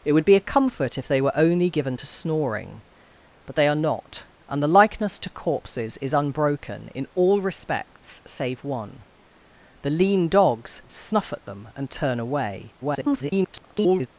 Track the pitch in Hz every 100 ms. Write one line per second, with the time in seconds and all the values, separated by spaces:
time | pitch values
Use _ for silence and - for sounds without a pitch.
0 | 147 151 160 196 - 277 262 - 131 -
1 | - 139 139 139 160 175 180 156 135 127
2 | - - 165 156 139 104 92 107 - -
3 | - - - _ - 139 147 151 156 113
4 | - - - _ - 139 147 185 214 -
5 | 208 - - - - 139 - - 113 -
6 | 135 147 147 135 147 147 - 104 110 -
7 | 135 - 180 202 190 - - 127 - -
8 | - - - - 127 127 143 127 104 -
9 | - _ _ _ _ - - - 143 160
10 | 190 196 165 190 175 117 117 - - -
11 | - 214 - - - 101 107 - 135 -
12 | 143 120 117 143 110 101 110 _ 139 139
13 | 294 277 139 196 185 - - - 208 185
14 | 127